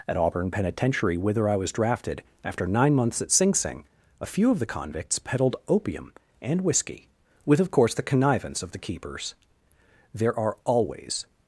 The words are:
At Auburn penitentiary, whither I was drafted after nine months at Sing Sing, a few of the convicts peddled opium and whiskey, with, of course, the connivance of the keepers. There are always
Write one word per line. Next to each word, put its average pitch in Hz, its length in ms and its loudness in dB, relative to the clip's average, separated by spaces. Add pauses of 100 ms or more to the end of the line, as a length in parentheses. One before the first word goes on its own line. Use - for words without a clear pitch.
At 87 100 -2
Auburn 87 340 0
penitentiary, 92 640 0
whither 104 300 0
I 104 80 2
was 95 160 -2
drafted 110 520 -2 (200)
after 90 220 -4
nine 123 300 4
months 117 260 0
at 90 100 -4
Sing 190 220 4
Sing, - 320 -4 (340)
a - 60 -8
few 233 260 2
of 208 80 0
the 120 60 0
convicts 76 540 -6
peddled 131 360 0 (120)
opium 104 460 -2 (280)
and 160 200 -2
whiskey, - 460 -2 (380)
with, 143 140 6
of 185 120 0
course, 117 220 6
the 123 100 -4
connivance 127 600 0
of 87 80 -10
the - 80 -12
keepers. - 560 -10 (800)
There 113 240 0
are 107 280 -2
always - 600 0 (200)